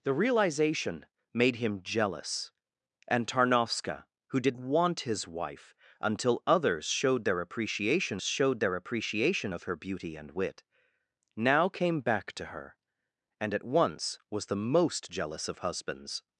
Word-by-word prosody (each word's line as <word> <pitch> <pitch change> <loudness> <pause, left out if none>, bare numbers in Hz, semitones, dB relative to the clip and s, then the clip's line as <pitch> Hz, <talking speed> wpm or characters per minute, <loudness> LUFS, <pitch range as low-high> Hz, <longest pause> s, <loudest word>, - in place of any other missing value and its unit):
The 135 - +1
realization 155 - +2 0.3
made 120 +1 +4
him 110 -5 -2
jealous, 105 +1 -2 0.6
and 120 -2 +1
Tarnowska, 125 -2 +2 0.2
who 135 - +1
did 130 -1 +1
want 160 +7 +1
his 110 -7 -3
wife 85 0 -9 0.3
until 120 +3 +1
others 75 - +4
showed 130 - +2
their 90 - +2
appreciation 105 - 0
showed 135 +4 +2
their 90 - +2
appreciation 110 - 0
of 85 - -8
her - - -3
beauty 90 -4 -8
and 75 -2 -14
wit, - - -4 0.7
now 140 +10 +5
came 175 -4 0
back 115 -7 -1
to - - -8
her, - - -13 0.6
and - - -2
at - - -2
once - - +1
was 105 -1 -4
the 100 - -2
most 135 +10 +2
jealous - - -5
of - - -7
husbands. 70 +1 -5
120 Hz, 145 wpm, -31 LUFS, 100-140 Hz, 0.7 s, now